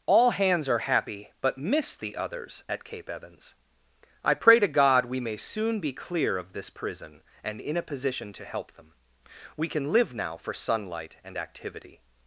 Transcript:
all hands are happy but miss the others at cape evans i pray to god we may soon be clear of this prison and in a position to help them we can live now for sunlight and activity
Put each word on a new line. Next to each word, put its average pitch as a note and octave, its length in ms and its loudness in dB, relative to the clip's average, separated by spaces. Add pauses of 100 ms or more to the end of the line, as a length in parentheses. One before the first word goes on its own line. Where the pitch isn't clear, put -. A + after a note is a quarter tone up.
all A3+ 260 8
hands F3+ 360 2
are A#2+ 120 2
happy A2 520 0 (100)
but - 160 2
miss E3 380 -2
the G#2+ 200 -8
others F2 520 -6
at G2+ 160 -6
cape - 260 -10
evans F2 460 -12 (680)
i D3 100 4
pray A3+ 260 8
to G3+ 80 4
god C3+ 380 6
we B2+ 140 -4
may A2+ 180 -4
soon A3 420 -2
be D3+ 140 -2
clear C3+ 440 -2
of F#2 160 -8
this G2 160 -8
prison E2+ 540 -8 (220)
and G#2+ 160 -6
in D#3 180 -4
a E3 40 -2
position B2+ 520 -4
to G2+ 100 -12
help - 300 -8
them D#2 200 -20 (600)
we A#2+ 120 -2
can C#3+ 240 -2
live F#3+ 220 2
now E2+ 240 -4
for G#2+ 160 -6
sunlight F2+ 680 -4
and F#2 140 -10
activity - 680 -10 (240)